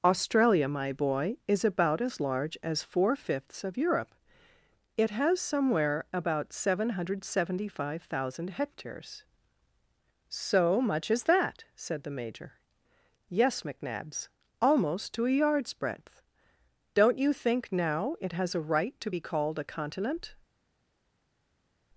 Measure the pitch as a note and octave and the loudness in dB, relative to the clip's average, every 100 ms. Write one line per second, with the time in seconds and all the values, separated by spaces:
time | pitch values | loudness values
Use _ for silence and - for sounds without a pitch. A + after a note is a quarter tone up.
0 | F3+ F#3 - A3+ A#3 F#3 C3+ C#3+ C#3 C3+ | 4 2 2 4 6 6 4 0 -2 0
1 | C#3+ C3+ E3 B3+ - G3+ G#3+ F3+ E3 D#3+ | 0 2 0 -4 0 2 2 2 2 2
2 | B3 - C#3 C3 D3+ - E3 D#3 - F3+ | -2 -2 0 0 -2 -4 -4 -4 -2 2
3 | G3 C4+ - C3+ _ - F#3+ F#3 E4+ F3+ | 2 2 -2 -2 _ -8 -6 -2 0 0
4 | A2+ _ _ _ - _ _ _ _ - | -2 _ _ _ -20 _ _ _ _ -2
5 | A3 G#3 D4 F4+ - C#4+ C4+ F3+ D3+ D3 | 0 2 2 2 0 0 2 2 2 0
6 | - F3+ E3 D#3 - - G#3 F#3 A3+ F3+ | -2 -4 0 -2 -4 -4 -2 0 -2 -2
7 | E3+ G3 - G3+ E3+ F#3 G#3 - D3 E3 | -4 -4 -2 -2 -2 -2 -4 -4 -4 -6
8 | - C#3 C3+ C3 F3+ F3 C#4+ - A#2+ - | -6 -4 -4 -6 -8 -4 -6 -6 -12 -12
9 | - - _ _ _ _ _ _ _ _ | -14 -20 _ _ _ _ _ _ _ _
10 | _ _ _ - - G3 E3+ G3+ B3 D#3 | _ _ _ -12 2 4 4 4 2 -2
11 | - A#3+ - F#4 G#3+ - - - - D#3 | 0 0 4 2 2 -6 -20 -18 -8 -6
12 | D3 C#3 A#2 A2 - _ _ _ _ _ | -6 -6 -8 -10 -16 _ _ _ _ _
13 | _ _ _ F#3 B3+ - D3 - C#3 G#2+ | _ _ _ 2 2 0 -8 -8 -6 -6
14 | D3+ - - _ _ _ B3+ D4+ D#3+ F3 | -6 -10 -14 _ _ _ 2 4 2 -2
15 | - - A#3+ C4+ D4+ D4 - - B2+ - | -6 -2 0 2 2 0 -4 -6 -6 -6
16 | - - _ _ _ _ _ _ _ - | -14 -20 _ _ _ _ _ _ _ 6
17 | A3 A#3 C#4 C#4+ A#3+ B3 - F3+ E3 D3+ | 6 6 0 2 0 0 0 -2 0 0
18 | A3 E4 F3+ E3+ F3+ F3+ D3+ D#3 G#3 - | -2 -4 -6 -2 -2 -2 0 0 0 -6
19 | G#3+ F3+ - D#3+ D3+ D#3 C#3+ - D3+ F#3 | -6 -6 -4 -2 -2 -4 -8 -6 -6 -4
20 | G#3+ E4 - - _ _ _ _ _ _ | -4 -4 -8 -18 _ _ _ _ _ _
21 | _ _ _ _ _ _ _ _ _ | _ _ _ _ _ _ _ _ _